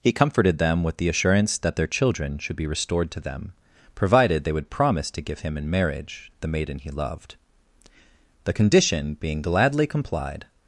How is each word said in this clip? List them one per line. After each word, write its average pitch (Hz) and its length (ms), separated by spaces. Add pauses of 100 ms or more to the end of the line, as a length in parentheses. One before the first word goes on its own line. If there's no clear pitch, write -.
He 123 80
comforted 113 460
them 82 260
with 82 140
the 85 120
assurance 98 500
that - 160
their 80 120
children 76 520
should - 160
be 80 100
restored 80 460
to - 80
them, 71 340 (400)
provided 95 520
they 78 60
would 76 200
promise 113 400
to - 100
give 76 200
him 76 160
in 73 120
marriage 78 600 (100)
the 82 60
maiden 78 320
he 73 100
loved. 71 460 (1080)
The - 80
condition 85 640
being 76 260
gladly 127 460
complied 76 580 (240)